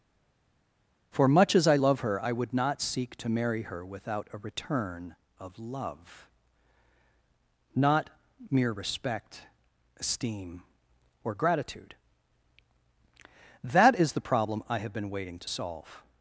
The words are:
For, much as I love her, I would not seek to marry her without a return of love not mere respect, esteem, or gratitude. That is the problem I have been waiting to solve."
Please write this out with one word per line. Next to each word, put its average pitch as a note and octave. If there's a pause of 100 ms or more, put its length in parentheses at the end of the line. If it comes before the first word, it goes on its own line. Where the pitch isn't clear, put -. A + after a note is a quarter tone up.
(1120)
For, C3+
much F3
as E3+
I D3
love C#3
her, G2+
I A#2+
would A#2+
not C3
seek -
to -
marry A2+
her F2+
without G2+
a G#2+
return G2 (240)
of F#2
love A2+ (1500)
not C#3+ (400)
mere B2+
respect, - (580)
esteem, F#2 (600)
or A2
gratitude. C#3+ (1700)
That F#3
is E3
the -
problem G#2+
I A#2
have G#2
been G#2
waiting F2+
to -
solve." - (160)